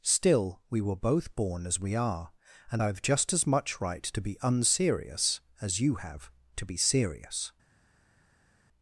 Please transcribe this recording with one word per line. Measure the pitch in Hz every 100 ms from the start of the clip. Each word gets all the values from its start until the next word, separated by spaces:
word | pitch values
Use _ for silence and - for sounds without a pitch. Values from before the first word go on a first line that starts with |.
Still, | - - 185 139 95 92 _
we | 117
were | 101
both | 95 113 160 -
born | - 98 87 90
as | 87
we | 98
are, | 110 120 85 82 _ - - -
and | 113
I've | 107 98
just | - 139 -
as | 175 151
much | 139 - -
right | 92 85
to | - 113
be | 101 95
unserious | 127 123 120 - 185 104 - - - - _ -
as | 104 101
you | 139 110
have | 85 71 - _ _ -
to |
be | 95 90
serious. | - 135 104 60 - - - _ _ _ _ _ _ _ _ _ _ _ _ _